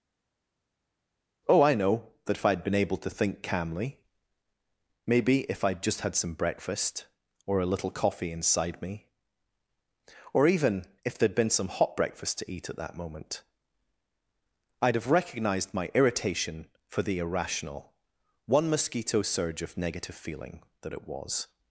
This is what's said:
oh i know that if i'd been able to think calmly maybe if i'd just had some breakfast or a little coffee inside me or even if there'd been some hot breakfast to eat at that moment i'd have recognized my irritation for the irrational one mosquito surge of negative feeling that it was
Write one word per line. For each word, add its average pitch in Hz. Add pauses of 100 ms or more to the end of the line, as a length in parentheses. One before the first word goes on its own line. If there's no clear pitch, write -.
(1500)
oh 170
i 143
know 104 (120)
that 101
if -
i'd 92
been 98
able 95
to -
think -
calmly 90 (1040)
maybe 123
if -
i'd 95
just -
had 95
some 85
breakfast - (400)
or 98
a 90
little 92
coffee -
inside 82
me 98 (1200)
or 135
even 127 (180)
if -
there'd 110
been 113
some 98
hot -
breakfast -
to -
eat 87
at -
that 80
moment 80 (1400)
i'd 123
have 117
recognized 110
my 90
irritation 98 (180)
for -
the 92
irrational 85 (520)
one 151
mosquito 120
surge 85
of -
negative 85
feeling - (200)
that -
it -
was - (220)